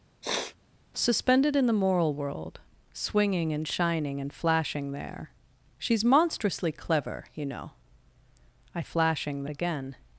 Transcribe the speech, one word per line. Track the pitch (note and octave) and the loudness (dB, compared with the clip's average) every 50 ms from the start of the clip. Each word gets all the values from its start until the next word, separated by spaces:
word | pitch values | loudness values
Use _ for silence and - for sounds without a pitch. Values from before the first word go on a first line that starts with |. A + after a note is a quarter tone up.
| _ _ _ _ - - - - - - - _ _ _ _ _ _ _ _ | _ _ _ _ -6 -4 -4 -4 -6 -8 -14 _ _ _ _ _ _ _ _
"Suspended | - - A#3 A#3 - - - B3+ C4+ C4+ D4+ C4+ | -2 0 0 0 2 2 4 4 6 4 4 4
in | C#4+ C4 | 4 4
the | A#3+ A3+ | 4 4
moral | G#3 F#3+ F#3+ F#3 F3+ E3 D#3 C#3+ | 4 4 4 4 4 4 2 2
world, | C#3+ C#3+ C#3+ D3+ D#3+ D#3 D#3+ - - - - - _ _ _ - | 0 -4 -4 -6 -6 -8 -10 -12 -16 -20 -20 -20 _ _ _ -10
swinging | - - - - G#3 G#3 G3+ F#3+ F3 E3 D#3 | -10 -8 0 2 2 2 4 2 0 0 0
and | D3+ D3+ D#3 | 0 -2 -4
shining | - - - F3 E3+ E3+ D#3+ D3+ C#3+ C#3 C#3 | -4 -2 0 0 2 2 0 -2 -2 -4 -4
and | C#3 C#3+ - | -6 -6 -6
flashing | - - E3 D#3+ D#3+ D#3 - - D3 C#3 C#3 C#3 | -2 0 2 2 2 0 -2 -4 -4 -4 -4 -6
there. | C#3+ D3+ - - - D#3 - - _ _ _ _ _ _ - _ | -6 -8 -8 -8 -10 -12 -12 -16 _ _ _ _ _ _ -20 _
She's | _ - - A#3 G#3 G#3+ | _ -2 0 0 2 4
monstrously | A#3+ B3+ D4+ E4+ E4 - - - G3 - - - E3 | 6 6 6 4 4 0 -2 -2 -2 -2 0 -2 -4
clever, | - - - - E3 D3+ C#3 A#2+ D#2+ A#1+ - - - | -4 -4 -2 0 0 0 0 -2 -8 -8 -10 -12 -8
you | - D3 | -6 -6
know." | C#3 B2 E2+ D2 - - _ _ _ - - _ - _ - _ - _ - - - _ _ _ - - | -6 -6 -8 -10 -12 -14 _ _ _ -20 -20 _ -20 _ -20 _ -20 _ -20 -20 -20 _ _ _ -8 -6
I | F3 D3 | -6 -6
flashing | - - E3+ D#3+ D#3+ D#3+ - - D3 C#3+ C#3 C#3 C#3+ | -2 0 2 2 2 0 0 -4 -4 -4 -4 -6 -6
again. | D3 - F3 F3 D#3+ C#3+ C3+ C3 C3+ - - - - | -4 -4 -2 -2 -2 -2 -4 -8 -10 -14 -18 -20 -20